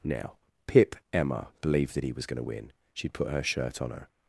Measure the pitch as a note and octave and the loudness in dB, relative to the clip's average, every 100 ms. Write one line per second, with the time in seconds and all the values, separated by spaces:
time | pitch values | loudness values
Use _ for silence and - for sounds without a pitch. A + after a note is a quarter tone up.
0 | D2+ B1 - - _ _ - B2+ G#2 - | -4 -4 -6 -14 _ _ 6 8 8 0
1 | _ F2 C#2+ A#1+ - _ D#2 D2 C#2 D2 | _ 0 0 -2 -8 _ 0 2 2 -2
2 | C2 A#1+ - A#1+ A#1+ G#1+ A#1 _ _ - | -4 -6 -8 -8 -6 -8 -12 _ _ -10
3 | - - C2+ C#2+ - - B1 - B1 - | -10 -4 -2 -2 -2 -4 -4 -4 -8 -8
4 | - _ | -16 _